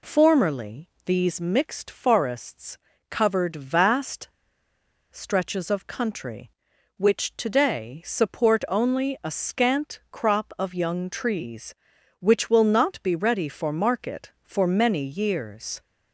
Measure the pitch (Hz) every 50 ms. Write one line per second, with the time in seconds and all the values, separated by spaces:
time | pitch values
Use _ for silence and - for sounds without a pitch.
0 | - - - 302 302 320 320 285 208 160 143 127 110 104 107 131 170 _ _ _
1 | _ - 185 185 180 180 - - 170 170 190 247 311 - - - - - - _
2 | - 262 233 196 147 127 123 120 - - - _ - - - _ _ _ _ _
3 | _ _ - - 220 208 185 185 180 170 160 151 135 131 160 165 185 208 240 277
4 | 262 - - - - _ _ _ _ _ _ _ _ _ _ _ _ _ _ _
5 | _ _ _ - - - 214 185 180 - - 196 170 - 208 196 _ - - -
6 | 240 220 202 - - 127 110 110 - - _ _ _ _ _ _ _ _ _ -
7 | 185 208 202 - - - _ - - 226 196 269 294 269 165 120 110 117 135 165
8 | - - - - 233 - - - 240 220 220 208 - - 180 214 240 254 254 262
9 | 269 269 269 - - 160 - - - - - - 247 247 269 285 294 _ - -
10 | _ _ - - - 220 202 208 220 _ - - 196 185 180 180 170 165 175 180
11 | 180 185 - - - 240 214 170 135 117 117 110 - - - _ _ _ _ _
12 | _ _ _ _ 175 190 226 - - - 226 226 220 214 208 220 277 381 - -
13 | _ 190 175 160 196 226 240 202 165 143 - - 170 151 151 160 196 233 247 -
14 | - 135 98 - - - _ _ _ _ - 202 190 175 180 202 233 233 202 151
15 | 139 135 139 185 214 208 190 151 117 107 101 107 - - - - _ _ _ _
16 | _ _